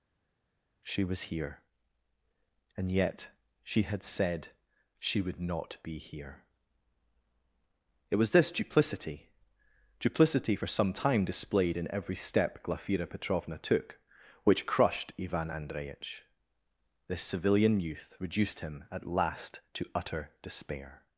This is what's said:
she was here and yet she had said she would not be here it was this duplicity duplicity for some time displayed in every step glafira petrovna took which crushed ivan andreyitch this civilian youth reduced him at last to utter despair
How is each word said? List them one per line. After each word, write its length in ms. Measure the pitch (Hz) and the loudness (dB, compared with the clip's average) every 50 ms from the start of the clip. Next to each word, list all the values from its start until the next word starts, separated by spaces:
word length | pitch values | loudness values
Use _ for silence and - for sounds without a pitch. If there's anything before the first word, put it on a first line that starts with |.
| _ _ _ _ _ _ _ _ _ _ _ _ _ _ _ _ _ | _ _ _ _ _ _ _ _ _ _ _ _ _ _ _ _ _
she 180 | - - - 98 | -6 -2 -2 0
was 200 | 90 92 - - | 0 0 -2 -2
here 380 | - 85 82 76 71 73 - _ _ _ _ _ _ _ _ _ _ _ _ _ _ _ _ _ _ _ _ _ _ _ | -4 -4 -6 -6 -6 -8 -14 _ _ _ _ _ _ _ _ _ _ _ _ _ _ _ _ _ _ _ _ _ _ _
and 160 | - 92 92 | -4 -4 2
yet 380 | 92 95 92 - - - - - _ _ _ _ _ _ _ | 2 2 2 2 0 -8 -14 -14 _ _ _ _ _ _ _
she 200 | - - 117 98 | 0 2 2 2
had 200 | - 107 98 - | 2 -2 0 2
said 460 | - - - 98 87 87 82 - - _ _ _ _ _ _ _ _ _ _ | 0 2 2 2 0 0 -6 -8 -14 _ _ _ _ _ _ _ _ _ _
she 220 | - - - 107 | -2 0 0 0
would 180 | 90 92 85 78 | 0 -2 -4 -4
not 380 | 87 87 87 80 - - - - - | -4 -4 -4 -4 -6 -8 -14 -12 -10
be 160 | 82 80 76 | -10 -10 -10
here 440 | - - - 76 69 71 71 - _ _ _ _ _ _ _ _ _ _ _ _ _ _ _ _ _ _ _ _ _ _ _ _ _ _ _ _ _ _ _ _ _ _ | -10 -12 -12 -12 -12 -12 -16 -18 _ _ _ _ _ _ _ _ _ _ _ _ _ _ _ _ _ _ _ _ _ _ _ _ _ _ _ _ _ _ _ _ _ _
it 60 | 98 | 2
was 160 | 104 113 - | 2 2 6
this 180 | - 180 156 - | 6 4 4 4
duplicity 760 | - - 110 - - 156 151 - - - - 80 73 73 - _ _ _ _ _ _ _ _ _ _ _ _ _ _ _ | 0 -2 -4 2 2 4 4 4 0 0 -4 -8 -8 -10 -14 _ _ _ _ _ _ _ _ _ _ _ _ _ _ _
duplicity 560 | - 117 - - 160 151 - 131 - - 104 | -2 -2 4 6 6 6 6 2 2 2 0
for 120 | - - | 0 0
some 280 | - - - 107 95 92 | 0 2 2 2 2 0
time 320 | - - 139 131 110 95 | 0 0 2 2 2 2
displayed 500 | 87 - - - - - 98 92 87 82 | 2 0 0 0 2 2 2 2 2 0
in 160 | 87 85 - | -2 -4 -4
every 240 | - 104 - - 92 | -4 -6 -6 -4 -2
step 460 | - - - - 110 90 - - - | 0 -2 2 2 2 2 2 -4 -8
glafira 440 | - - 82 - - - 98 85 85 | -6 -4 -4 -4 -2 -2 -2 -2 -2
petrovna 540 | - - - - - 95 85 - - 80 - | -6 -8 -10 -4 -2 -2 -2 -2 -6 -10 -8
took 400 | - - 120 80 - - - _ _ _ _ - - - - _ _ | 0 0 0 0 0 -6 -20 _ _ _ _ -20 -20 -20 -20 _ _
which 220 | 104 92 - - | 4 4 4 4
crushed 460 | - - - 120 90 - - - - - - | -2 4 4 4 4 4 -2 -6 -8 -6 -8
ivan 320 | 92 87 90 82 80 80 | -6 -4 -2 -4 -4 -4
andreyitch 720 | 78 78 76 73 73 73 73 71 - _ - - - - - _ _ _ _ _ _ _ _ _ _ _ _ _ _ _ _ - | -6 -8 -8 -6 -6 -6 -8 -8 -10 _ -12 -14 -14 -14 -18 _ _ _ _ _ _ _ _ _ _ _ _ _ _ _ _ -4
this 140 | 90 - | 0 2
civilian 580 | - - - 90 80 101 101 104 107 110 110 98 | 2 2 2 2 4 4 6 6 6 6 4 2
youth 340 | 85 80 76 - - - - - | 0 -2 -6 -8 -14 -20 -10 -10
reduced 400 | 92 87 - 104 104 98 - - | -6 -2 0 0 2 2 0 -4
him 240 | - 78 76 71 - _ | -4 -8 -8 -10 -12 _
at 160 | - - - | -12 -10 -6
last 540 | - 87 92 87 80 - - - - - - _ _ _ | -2 0 0 0 0 -2 -4 -6 -6 -8 -10 _ _ _
to 160 | - - - _ | -10 -10 -4 _
utter 360 | - - - - 78 73 - _ _ | -6 -4 -4 -6 -6 -8 -10 _ _
despair 600 | - - - - - - 76 69 69 67 69 - _ _ _ | -8 -4 -4 -4 -4 -4 -8 -10 -10 -14 -18 -20 _ _ _